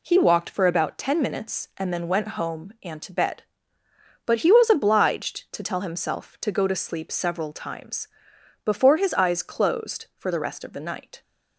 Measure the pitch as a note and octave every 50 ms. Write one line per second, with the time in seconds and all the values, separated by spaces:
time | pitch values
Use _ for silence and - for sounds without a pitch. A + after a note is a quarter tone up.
0 | _ - F4 F#4 D4+ F3+ E3+ E3+ E3+ - _ - F#3+ F3+ E3 E3+ D#3+ - - -
1 | - - D4 F4 C4 D#3+ E3 - A3 - - - - _ _ - F#3+ F3+ F3 E3+
2 | E3+ E3+ F3+ G#3 G3+ G#3+ - - E3+ E3 E3 D#3+ D#3+ F#3+ G#3+ _ - E3+ D#3+ D3+
3 | - - E3+ F3+ E3+ - - - _ _ _ _ _ _ _ _ _ _ _ _
4 | _ _ _ _ _ - A#3 A3 - E4 G#4 A#4+ A#4 - G#4+ C#4+ G#3+ G3+ G#3+ G#3+
5 | F3 C#3+ E2+ - - - - - - _ - - G3 - G#3+ F3+ G3+ F3+ E3 -
6 | - - E3+ - - - _ _ - G#3+ F3+ - F#3+ F#3 F#3 - - - - E3
7 | D#3 - - - - F3 E3+ F3 D#3+ D3+ D3+ - - D3 C3 - - - - -
8 | - _ _ _ _ _ _ _ _ _ _ _ _ A3 G3+ - - C4 D4+ D#4+
9 | G4 F#4+ - - F#3 F3 F3 F3 - - - - G#3 F3 - - - - - -
10 | - _ _ _ - F#3+ E3+ D#3+ D3 - - - - - - C#3 D#3 E3+ E3+ -
11 | _ _ - - _ _ _ _ _ _ _